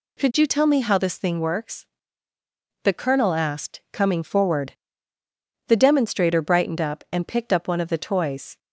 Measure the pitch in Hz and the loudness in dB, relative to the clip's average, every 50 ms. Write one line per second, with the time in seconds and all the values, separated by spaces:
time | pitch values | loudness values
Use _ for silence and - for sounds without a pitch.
0 | _ _ _ - - 262 - 302 302 294 - 285 302 302 294 277 240 214 202 190 | _ _ _ -2 -2 0 2 2 0 0 2 0 2 2 2 2 2 2 2 2
1 | 190 185 - - - 180 170 170 160 160 165 214 226 - - - - _ _ _ | 2 -2 -4 -4 -4 -4 -2 -2 -2 -2 -2 -4 -6 -10 -16 -18 -18 _ _ _
2 | _ _ _ _ _ _ _ _ _ _ _ _ _ _ _ _ _ 202 185 - | _ _ _ _ _ _ _ _ _ _ _ _ _ _ _ _ _ -2 -2 -2
3 | - 254 269 269 240 190 160 160 160 151 147 151 - - - - _ _ - - | -2 0 0 2 2 0 0 0 -2 -2 -4 -8 -12 -14 -16 -20 _ _ -4 -2
4 | 202 196 180 165 165 - - 202 202 185 165 147 139 131 _ _ _ _ _ _ | 0 0 0 -2 -4 -2 0 0 0 2 0 -2 -4 -6 _ _ _ _ _ _
5 | _ _ _ _ _ _ _ _ _ _ _ _ _ - 233 202 254 277 302 285 | _ _ _ _ _ _ _ _ _ _ _ _ _ 2 4 6 6 6 6 4
6 | 233 - - - 180 170 165 165 156 - 180 175 180 - 165 160 160 147 151 - | 2 0 0 0 0 2 2 0 0 2 2 2 2 -2 -4 -4 -4 -4 -6 -8
7 | - _ - 180 175 - - 240 233 _ 190 170 _ - 175 170 170 170 165 160 | -10 _ -4 -4 -4 -2 -4 -6 0 _ -2 0 _ -2 -2 -2 -2 -2 -4 -6
8 | - - 202 185 170 143 135 135 - - - _ _ _ | -4 -4 -2 -2 -2 -2 -4 -8 -10 -16 -20 _ _ _